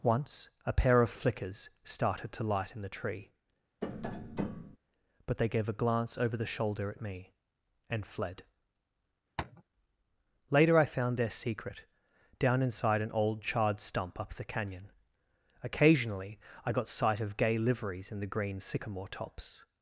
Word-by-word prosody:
Once 120 +3 +1 0.2
a - - 0
pair 125 -2 +7
of 115 - +1
flickers - - -3
started - - -1
to 115 - -6
light 100 -3 -1
in 110 - -9
the 95 -1 -8
tree, - - -6 2.0
but - - -2
they 115 - +3
gave 110 0 -1
a 110 - -4
glance 115 -1 +1
over 120 -1 +1
the 115 -2 -2
shoulder 105 -2 -2
at - - -15
me 95 -3 -9 0.6
and 115 -4 -3
fled. - - -7 2.1
Later 160 +3 +8
I 155 - +9
found 125 -2 -1
their 120 -4 +1
secret 110 -2 -3 0.5
down 130 0 +4
inside 110 -3 +2
an 110 +1 -4
old 110 0 +1
charred 105 -1 +1
stump 95 -4 -2
up - - -7
the - - -8
canyon. 100 -2 -6 0.7
Occasionally 110 -10 +4 0.3
I - - 0
got - - 0
sight 110 0 +4
of 105 -1 -4
gay 115 0 +3
liveries 110 -5 -1
in 105 - -7
the 100 - -4
green 100 -1 -3
sycamore 95 -1 -4
tops. - - -9
110 Hz, 150 wpm, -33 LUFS, 100-120 Hz, 2.1 s, I